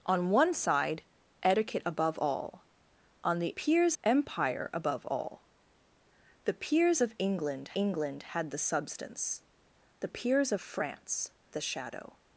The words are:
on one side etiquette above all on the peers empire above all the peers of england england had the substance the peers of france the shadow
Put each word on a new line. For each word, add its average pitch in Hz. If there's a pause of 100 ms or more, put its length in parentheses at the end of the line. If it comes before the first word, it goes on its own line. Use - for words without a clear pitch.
on 180
one 302
side 151 (380)
etiquette 202
above 160
all - (560)
on 170
the 170
peers 339
empire 214
above 151
all - (960)
the 190
peers 330
of 226
england 151
england 160 (140)
had 160
the 151
substance - (600)
the 185
peers 269
of 196
france - (200)
the 156
shadow - (200)